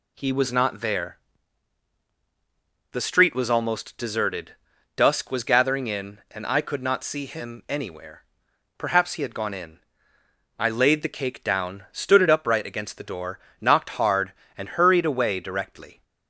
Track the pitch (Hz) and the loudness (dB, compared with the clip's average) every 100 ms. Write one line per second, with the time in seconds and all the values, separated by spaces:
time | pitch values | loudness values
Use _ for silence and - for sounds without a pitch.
0 | _ - 135 131 131 123 127 101 110 98 | _ -6 -2 0 2 2 0 -2 -4 -2
1 | 87 - _ _ _ _ _ _ _ _ | -4 -12 _ _ _ _ _ _ _ _
2 | _ _ _ _ _ _ _ _ _ - | _ _ _ _ _ _ _ _ _ -6
3 | - - 180 127 117 117 113 110 - - | 0 4 4 2 2 2 2 -4 -8 -8
4 | 117 107 101 90 80 - _ _ _ - | -4 0 0 -2 -10 -20 _ _ _ 2
5 | 131 151 - 127 113 123 127 135 123 101 | 2 2 -4 -6 2 2 4 -2 -2 -4
6 | 98 104 _ 107 110 139 156 135 131 131 | -6 -14 _ -10 -2 -2 -2 -6 -4 -4
7 | - 147 135 - 120 117 - 147 104 78 | -4 -8 -8 -10 -12 -12 -8 -6 -6 -10
8 | 80 78 _ _ _ _ _ _ 139 175 | -16 -18 _ _ _ _ _ _ 0 0
9 | 175 - 131 117 107 98 80 80 _ _ | 0 -4 -6 -2 -4 -4 -10 -16 _ _
10 | _ _ _ _ _ - 113 113 131 151 | _ _ _ _ _ -4 -4 2 4 4
11 | 151 - 131 - - 95 92 98 - - | -2 -4 -6 -4 -2 0 -2 -8 -14 -12
12 | - 190 175 156 - 110 104 107 104 - | 4 6 6 4 4 0 0 -8 -8 -12
13 | 104 92 90 95 _ _ 113 151 - - | -8 -6 -6 -8 _ _ 4 4 2 0
14 | 110 98 95 _ _ - 98 - 180 180 | 2 2 0 _ _ -12 -8 2 4 4
15 | 160 123 117 95 92 95 95 - 76 _ | 2 0 0 0 -4 -6 -6 -14 -20 _
16 | _ _ | _ _